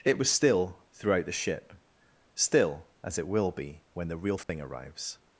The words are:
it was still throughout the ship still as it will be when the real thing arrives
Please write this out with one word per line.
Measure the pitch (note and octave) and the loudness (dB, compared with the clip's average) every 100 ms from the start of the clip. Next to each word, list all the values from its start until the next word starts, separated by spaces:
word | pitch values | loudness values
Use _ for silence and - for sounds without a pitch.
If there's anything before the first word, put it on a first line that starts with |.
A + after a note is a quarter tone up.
it | - C3 | 2 2
was | C3 | 2
still | - D3 G2 F#2 - _ | 4 4 4 2 -6 _
throughout | - G#2+ F#2+ D2+ | -4 2 2 0
the | |
ship | - - D#2+ - - _ _ _ _ _ | -4 -4 -4 -8 -20 _ _ _ _ _
still | - - D3+ F2+ D2 - _ | -4 4 4 4 0 -14 _
as | F2 F2 | -8 -6
it | D#2+ | -2
will | G#2+ F#2+ | 0 0
be | - C#2+ D2+ _ | -2 -10 -12 _
when | - E2+ | -8 -6
the | E2 | -4
real | G2 G2 | -2 -4
thing | - D#2+ | -4 -8
arrives | C#2 B1+ C2+ - - - _ | -8 -12 -14 -12 -14 -14 _